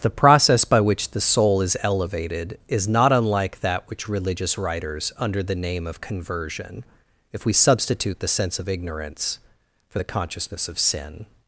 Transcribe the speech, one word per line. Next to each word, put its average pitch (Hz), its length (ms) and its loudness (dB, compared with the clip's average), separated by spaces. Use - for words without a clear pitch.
The 127 80 2
process 139 560 6
by 117 160 6
which 101 300 2
the 101 100 -4
soul 101 400 4
is 92 220 0
elevated 90 720 -2
is 101 200 -2
not 120 260 4
unlike 104 460 0
that 92 260 -2
which - 240 -10
religious 92 480 -2
writers 82 640 -4
under 101 240 -2
the 92 100 -4
name 90 320 -4
of 82 160 -8
'conversion,' 87 840 -8
if - 140 -10
we 113 80 2
substitute - 640 2
the 95 80 -6
sense 92 300 -2
of 90 100 -8
ignorance 80 680 -6
for - 80 -4
the 92 100 -2
consciousness - 600 -6
of 82 100 -8
sin. 76 460 -4